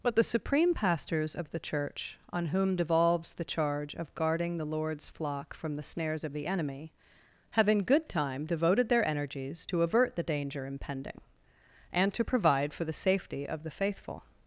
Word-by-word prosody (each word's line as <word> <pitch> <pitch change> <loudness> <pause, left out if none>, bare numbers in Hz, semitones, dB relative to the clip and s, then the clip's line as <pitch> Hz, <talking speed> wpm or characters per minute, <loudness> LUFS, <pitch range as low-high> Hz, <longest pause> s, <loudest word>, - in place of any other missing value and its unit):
But 245 -2 +2
the 230 - +7
supreme 285 +10 +3
pastors 165 - 0
of 170 -4 -7
the 165 - -4
Church, 145 -2 -4
on 175 -1 -1
whom 190 +3 +2
devolves 170 0 +3
the 170 - -5
charge 145 -2 -2
of 165 -4 -8
guarding 170 +2 0
the 155 -2 -3
Lord's 155 0 -3
flock 145 -3 -5
from 155 -3 -5
the 150 - -5
snares 155 +1 -3
of 155 - -4
the 150 0 -5
enemy, 160 -4 -3 0.6
have 220 -2 +4
in 210 -1 +5
good 295 - +4
time 145 -3 -2
devoted 170 +8 +3
their 235 -2 +4
energies 145 +1 -3
to 175 -2 0
avert 230 +9 +4
the 170 - -1
danger 145 -4 -3
impending, 135 0 -8 0.7
and 190 +2 +3
to 230 - +1
provide 145 - +3
for 170 - -3
the 160 - -3
safety 175 -6 0
of 160 - -6
the 160 - -5
faithful. 195 +5 -4
165 Hz, 180 wpm, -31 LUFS, 150-190 Hz, 0.7 s, the